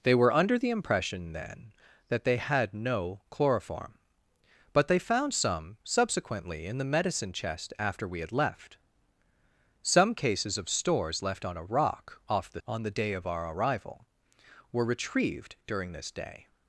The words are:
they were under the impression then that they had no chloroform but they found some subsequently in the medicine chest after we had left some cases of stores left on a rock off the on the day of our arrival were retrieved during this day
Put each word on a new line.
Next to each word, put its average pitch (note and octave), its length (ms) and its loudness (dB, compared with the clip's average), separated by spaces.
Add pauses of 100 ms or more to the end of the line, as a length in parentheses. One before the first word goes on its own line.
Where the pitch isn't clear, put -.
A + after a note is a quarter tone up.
they B2+ 120 6
were A#2+ 180 8
under G3 240 4
the A#3+ 120 0
impression G2 640 -2
then - 400 -10 (360)
that A#2 140 -2
they B2 140 2
had B2 360 0
no G#2 560 -4
chloroform - 680 -2 (760)
but D3 160 6
they F3+ 100 6
found C4 360 0
some F2+ 500 -2
subsequently F2 800 0
in A2 120 -4
the C#3 60 -2
medicine C#3+ 480 0
chest - 460 -6
after G#2 300 -2
we F2 120 -4
had D#2+ 120 -6
left - 460 -2 (1040)
some G3+ 320 6
cases G#2 440 0
of F#2 120 -8
stores G2 520 0
left F#2+ 220 -4
on F2+ 120 -6
a E2+ 80 -8
rock A#2+ 640 0
off G2+ 220 0
the F2 180 -10
on A2+ 160 -4
the G#2+ 80 0
day G#2+ 220 0
of F#2 140 -4
our E2+ 260 -4
arrival A2 520 -2 (680)
were A#2+ 140 2
retrieved A#2+ 680 -2 (120)
during F#2 260 -4
this - 180 -10
day - 360 -12 (220)